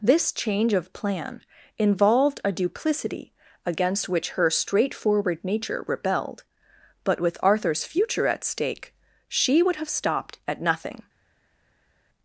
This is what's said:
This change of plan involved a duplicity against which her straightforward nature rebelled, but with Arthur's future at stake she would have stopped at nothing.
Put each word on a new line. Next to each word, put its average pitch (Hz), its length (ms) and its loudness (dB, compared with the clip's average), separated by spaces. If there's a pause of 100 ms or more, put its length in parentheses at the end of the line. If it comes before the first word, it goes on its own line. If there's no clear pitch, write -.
This 285 280 4
change 214 420 0
of 180 200 -2
plan - 480 -6 (360)
involved 214 680 4
a 202 80 0
duplicity - 840 -4 (340)
against 180 420 -2
which 175 220 0
her 170 180 2
straightforward 202 960 0
nature 214 420 -4
rebelled, - 560 -4 (600)
but - 180 0
with 170 220 0
Arthur's 196 420 2
future 320 400 0
at - 180 -2
stake - 520 -6 (320)
she - 340 2
would 359 140 2
have 311 140 -8
stopped - 580 -4
at - 120 -4
nothing. 165 440 -2 (1200)